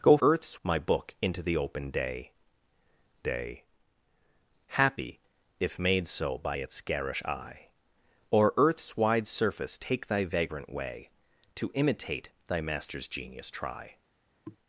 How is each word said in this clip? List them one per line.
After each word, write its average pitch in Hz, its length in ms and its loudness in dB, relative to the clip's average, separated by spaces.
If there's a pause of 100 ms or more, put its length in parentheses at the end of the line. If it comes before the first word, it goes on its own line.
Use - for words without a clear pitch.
Go 147 200 10
earth's 156 420 2
my 82 160 0
book 76 420 -2
into 90 200 -2
the 82 160 0
open 71 320 -4
day 65 420 -6 (880)
day; 60 440 -6 (1040)
Happy, 135 520 -2 (400)
if 90 180 -2
made 92 300 2
so 69 300 -2
by 71 200 -4
its 67 240 -6
garish 69 440 -4
eye. - 440 -8 (640)
O'er 107 240 6
earth's 156 400 2
wide 110 320 2
surface - 500 0
take - 300 -4
thy 101 160 0
vagrant 82 480 -2
way, 64 380 -8 (460)
To - 180 -4
imitate 123 560 -2 (180)
thy 87 120 -2
master's 73 480 -6
genius 64 420 -12
try. - 460 -10 (720)